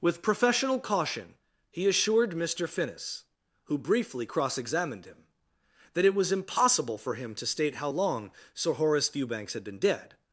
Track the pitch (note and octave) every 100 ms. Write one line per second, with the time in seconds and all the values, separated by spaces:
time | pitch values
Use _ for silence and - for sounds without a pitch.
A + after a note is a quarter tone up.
0 | E3+ E3 - G#3 A#3+ A#3 C4+ C4 - G3
1 | D3+ - F2 - _ _ _ - G3 F#3
2 | G#3 A3 A#3 E3 E3 - E3+ - C#3+ D#2+
3 | - - _ _ _ _ - C#3+ B2 A#3
4 | A3+ B2+ A2+ E3 C3+ C3+ A2+ D#3+ E3+ G#2
5 | E2+ - _ _ _ _ _ _ - E3+
6 | G3 G3 F#3 F#3+ F#3 - B3 - B2 G#2+
7 | C3 A2+ A#2+ G#2+ - - D3+ C3 C#3+ C#3+
8 | G3 B2 G2+ - - - E3+ B2 D#3 D3+
9 | - C#3+ B2+ A2+ G#2 A#2 G2 G2 G3 C#3
10 | - - _